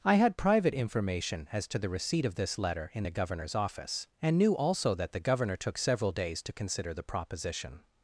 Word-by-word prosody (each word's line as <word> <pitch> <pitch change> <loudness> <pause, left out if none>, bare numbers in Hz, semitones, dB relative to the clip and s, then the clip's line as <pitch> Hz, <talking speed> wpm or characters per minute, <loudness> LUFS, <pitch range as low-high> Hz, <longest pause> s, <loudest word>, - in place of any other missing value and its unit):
I - - +7
had 230 -1 +7
private 195 -5 +5
information 100 - -2
as 105 -3 -2
to - - -2
the 100 -3 -3
receipt 130 - 0
of 120 - 0
this 95 +1 -2
letter 85 -6 -2
in 105 -2 -3
the 90 - -3
Governor's 85 -3 -4
office, - - -2
and 160 +1 +4
knew 205 0 +6
also 185 - +2
that 90 -2 -4
the 90 - -4
Governor 120 -1 +1
took - - -5
several 115 -8 +2
days 80 -1 -3
to - - -8
consider 95 -4 -4
the - - -8
proposition. - - -6
100 Hz, 210 wpm, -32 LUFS, 90-150 Hz, -, I